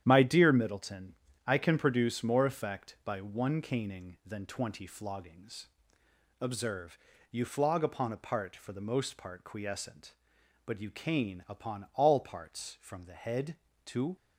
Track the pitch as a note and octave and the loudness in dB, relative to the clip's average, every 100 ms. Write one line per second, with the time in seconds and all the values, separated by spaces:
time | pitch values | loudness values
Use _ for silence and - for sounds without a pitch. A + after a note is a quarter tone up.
0 | - C3 C3 D#3+ E3+ B2+ A2 G2+ - G2 | 8 8 8 8 8 8 4 -4 -8 -12
1 | F#2 - _ _ - C3+ - D#3+ D3 B2 | -12 -18 _ _ 0 2 4 4 4 4
2 | A#2+ - A#2 B2 C3+ - G#2 G2 - - | 2 0 2 2 2 0 -8 -8 -12 -12
3 | - G2 G2+ G#2 C3 D#3 D3+ B2 G#2 F#2 | -8 -6 -6 -4 -2 -2 -2 -4 -4 -8
4 | F2+ F2 F#2+ G#2+ G2 - A#2 G2 F#2+ - | -14 -18 -12 -10 -8 -4 -6 -6 -14 -10
5 | G#2 G2 E2+ E2+ G#2 - - _ _ _ | -8 -8 -10 -20 -18 -18 -18 _ _ _
6 | _ _ _ _ B2+ B2 A#2 F#2+ F2 - | _ _ _ _ -6 -2 -4 -4 -10 -18
7 | _ _ _ A#2 A#2+ - D3 E3+ D3+ - | _ _ _ -4 -2 2 2 2 -2 -2
8 | A#2+ G#2 - A#2 F#2+ - - G2 G#2 C3 | -4 -4 -4 -4 -4 -12 -14 -8 -2 -2
9 | C3 - - F2+ - A2 G2+ G2 - D2+ | -2 -10 -14 -14 -12 -8 -6 -6 -8 -14
10 | - _ _ _ _ _ - G#2 G#2 - | -20 _ _ _ _ _ -10 -8 -8 -6
11 | - D#3+ G#2+ F2+ - G#2 A#2 G2+ G2 - | 0 0 0 -6 -14 -10 -8 -8 -8 4
12 | D3 C#3 - F2 D#2+ - - - - F#2+ | 6 6 2 -14 -12 -14 -14 -16 -14 -14
13 | F2+ E2+ A#2 B2 C#3+ - _ _ - B2 | -14 -12 -4 -4 -4 -10 _ _ -8 -4
14 | C#3 F#3 _ | -4 -6 _